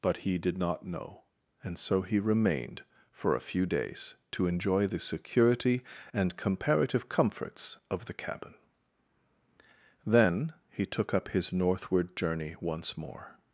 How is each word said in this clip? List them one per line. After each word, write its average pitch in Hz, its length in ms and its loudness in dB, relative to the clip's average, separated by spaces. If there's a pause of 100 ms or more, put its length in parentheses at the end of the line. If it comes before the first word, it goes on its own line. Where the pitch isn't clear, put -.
But 92 160 2
he 92 200 0
did 90 200 0
not 87 280 -2
know, - 380 -10 (400)
and 87 140 -6
so 95 240 2
he 101 180 2
remained 101 640 2 (280)
for 80 240 0
a 62 60 -6
few 92 240 0
days 76 500 -4 (160)
to - 160 0
enjoy 95 400 2
the 92 140 -4
security 123 840 2 (300)
and 92 260 0
comparative 135 720 0
comforts - 680 -2 (120)
of - 160 -4
the - 80 -10
cabin. - 420 -10 (1500)
Then 110 480 6 (160)
he - 160 -2
took - 280 -2
up - 160 0
his - 240 0
northward 90 600 0
journey 80 440 -2
once 80 380 -4
more. - 400 -12 (160)